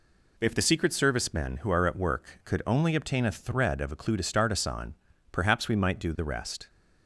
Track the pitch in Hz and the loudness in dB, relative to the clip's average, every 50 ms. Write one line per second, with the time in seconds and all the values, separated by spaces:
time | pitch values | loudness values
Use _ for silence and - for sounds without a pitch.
0 | _ _ _ _ _ _ _ - 113 113 - - 104 - 165 156 - 170 - - | _ _ _ _ _ _ _ 0 0 2 2 2 4 4 4 4 2 0 2 2
1 | 143 139 123 123 - - - 80 71 65 65 - - - 87 85 90 87 - 92 | 2 2 2 0 -2 -2 -2 -4 -2 -2 -6 -4 0 2 4 4 4 2 2 0
2 | 92 82 65 - - - - - _ - - 90 - - 113 139 160 165 156 156 | 0 0 0 -2 -4 -14 -20 -20 _ -4 -2 -2 0 0 2 2 2 2 0 0
3 | - - 135 127 120 110 - - - - - 127 131 98 69 69 73 67 78 - | -2 -2 0 0 0 0 -2 -2 -8 -4 0 2 2 2 2 0 -2 -6 -6 -4
4 | - 117 110 95 92 - - 107 110 113 101 - - 76 60 57 57 57 - _ | -2 0 0 0 -2 0 0 2 2 2 0 -2 -2 -4 -4 -6 -8 -10 -14 _
5 | _ _ _ _ _ - - - 90 104 110 - - - 117 104 92 92 90 - | _ _ _ _ _ -6 -4 0 2 2 2 2 2 0 2 2 2 2 0 0
6 | - 85 78 87 82 73 64 58 - - - - - - _ _ _ _ _ _ | -4 -4 -4 -4 -4 -4 -4 -6 -6 -8 -12 -12 -14 -18 _ _ _ _ _ _
7 | _ | _